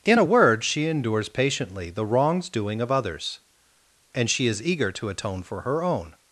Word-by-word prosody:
In 230 +3 +7
a 215 - +7
word, 190 - +6
she 150 +3 +1
endures 115 -9 -1
patiently 130 - -2
the 110 +5 -4
wrongs 155 - +2
doing 110 - -4
of 120 - -2
others, 135 0 -2 0.7
and 120 -4 0
she 130 - +3
is 110 -2 0
eager 170 - 0
to 110 -1 -7
atone 95 -2 -6
for 90 - -10
her 145 +6 -2
own. 155 - -3
125 Hz, 190 wpm, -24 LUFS, 110-155 Hz, 0.7 s, In